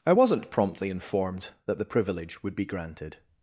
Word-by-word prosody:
I 170 Hz, -, +7 dB
wasn't 255 Hz, +7 st, +7 dB
promptly 95 Hz, -1 st, +1 dB
informed 95 Hz, 0 st, -2 dB
that -, -, -1 dB
the -, -, -1 dB
privilege 85 Hz, -4 st, -2 dB
would 100 Hz, -1 st, -6 dB
be 100 Hz, -, -1 dB
granted. 80 Hz, -5 st, -8 dB
95 Hz, 175 wpm, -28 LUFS, 90-100 Hz, -, I